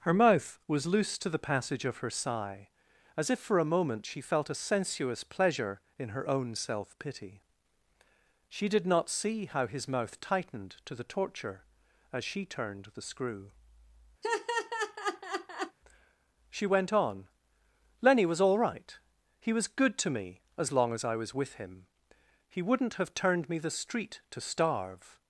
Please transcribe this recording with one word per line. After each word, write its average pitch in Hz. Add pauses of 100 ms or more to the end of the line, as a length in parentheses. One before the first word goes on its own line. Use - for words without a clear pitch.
Her 165
mouth 208 (100)
was 147
loose 196
to -
the -
passage 135
of 127
her 120
sigh, 101 (460)
as 156
if 247
for 190
a 160
moment 139
she -
felt 151
a 147
sensuous 147
pleasure 131 (200)
in 127
her 117
own 131
self 104
pity. 101 (1040)
She 202
did 190
not 175
see 214
how 131
his 131
mouth 123
tightened 117 (100)
to -
the -
torture - (500)
as 123
she 196
turned 101
the -
screw. 104 (3000)
She 208
went 190
on. 113 (760)
Lenny 240
was 165
all 196
right. 160 (460)
He 226
was 220
good 262
to 175
me 95 (140)
as 143
long 120
as 113
I 113
was 110
with 135
him. 92 (640)
He -
wouldn't 240
have -
turned 180
me 165
the 156
street - (100)
to -
starve." 98 (120)